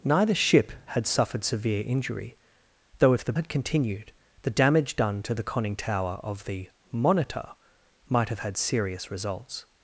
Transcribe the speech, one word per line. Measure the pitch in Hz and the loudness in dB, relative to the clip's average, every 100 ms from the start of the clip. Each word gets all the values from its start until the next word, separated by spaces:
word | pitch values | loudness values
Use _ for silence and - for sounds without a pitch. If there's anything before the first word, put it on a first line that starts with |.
Neither | 139 160 214 | 4 4 4
ship | 190 - 156 - - - | 2 6 4 4 -10 -4
had | 127 | -4
suffered | 113 - 113 113 | 0 0 0 -2
severe | - 110 113 104 | -4 -2 -2 -2
injury, | 110 131 123 104 110 - _ _ _ _ _ - | -2 -2 -2 -8 -10 -14 _ _ _ _ _ 4
though | 135 | 6
if | 123 | 6
the | - | 0
had | 123 160 | -4 -2
continued, | 143 - 156 117 101 - _ _ _ | -4 0 0 0 -4 -10 _ _ _
the | - | -2
damage | 113 135 160 139 | 4 4 4 2
done | - 110 101 | -2 0 -2
to | - | -4
the | 113 | -4
conning | 107 127 107 | -2 -2 -2
tower | 101 - 101 92 95 | -4 -4 -2 -2 -4
of | 104 98 | -8 -8
the | - 95 92 _ _ | -6 -8 -10 _ _
"Monitor" | 117 139 190 - - - - _ _ _ _ _ | 0 4 4 0 -6 -10 -16 _ _ _ _ _
might | 123 110 | 0 0
have | 107 | -2
had | 104 95 | -4 -4
serious | - 123 98 92 - | -2 -2 -2 -6 -8
results. | 98 104 92 - - - _ | -8 -6 -6 -10 -14 -16 _